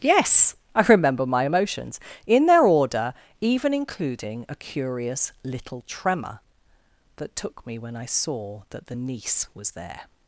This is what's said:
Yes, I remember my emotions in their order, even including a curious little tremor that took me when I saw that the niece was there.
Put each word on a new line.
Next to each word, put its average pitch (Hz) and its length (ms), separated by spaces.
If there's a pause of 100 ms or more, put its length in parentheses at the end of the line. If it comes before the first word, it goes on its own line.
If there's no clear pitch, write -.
Yes, - 540 (180)
I 226 80
remember 151 460
my 127 180
emotions 151 540 (260)
in 262 220
their 339 160
order, 131 500 (260)
even 254 340
including 127 760
a - 60
curious 127 760 (120)
little 127 440
tremor 170 520 (800)
that - 180
took - 320
me 117 100
when 117 180
I 117 100
saw 107 560 (100)
that - 160
the 127 80
niece 123 600
was - 180
there. - 320 (240)